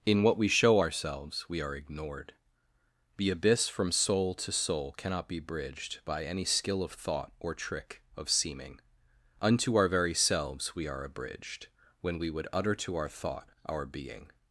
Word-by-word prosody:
In 105 Hz, -1 st, +5 dB
what 115 Hz, -, +7 dB
we 110 Hz, -2 st, +2 dB
show 110 Hz, +1 st, +8 dB
ourselves 75 Hz, -3 st, -1 dB
we 85 Hz, -1 st, -3 dB
are 70 Hz, -1 st, -5 dB
ignored. 75 Hz, 0 st, -10 dB, 0.8 s
The 100 Hz, -1 st, +1 dB
abyss 105 Hz, +6 st, +4 dB
from 95 Hz, -5 st, -2 dB
soul 95 Hz, +1 st, +3 dB
to -, -, -5 dB
soul 70 Hz, -2 st, 0 dB
cannot 90 Hz, -2 st, -5 dB
be 85 Hz, -3 st, -7 dB
bridged -, -, -7 dB
By 75 Hz, 0 st, -4 dB
any 90 Hz, +3 st, -4 dB
skill 95 Hz, -2 st, +2 dB
of 85 Hz, -, -7 dB
thought -, -, -5 dB
or -, -, -4 dB
trick -, -, -8 dB
of -, -, -10 dB
seeming. 65 Hz, -1 st, +1 dB, 0.6 s
Unto 120 Hz, +3 st, +4 dB
our 95 Hz, -3 st, +7 dB
very 90 Hz, -2 st, +2 dB
selves -, -, +2 dB
we 85 Hz, -3 st, -5 dB
are 65 Hz, -2 st, -6 dB
abridged 70 Hz, -1 st, -10 dB, 0.3 s
When 85 Hz, -1 st, -3 dB
we 85 Hz, 0 st, -3 dB
would 80 Hz, 0 st, -5 dB
utter 105 Hz, +3 st, +1 dB
to 105 Hz, -, -5 dB
our -, -, -2 dB
thought -, -, -7 dB, 0.2 s
our 70 Hz, -3 st, -5 dB
being. 70 Hz, -, -12 dB
85 Hz, 175 wpm, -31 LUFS, 75-100 Hz, 0.8 s, show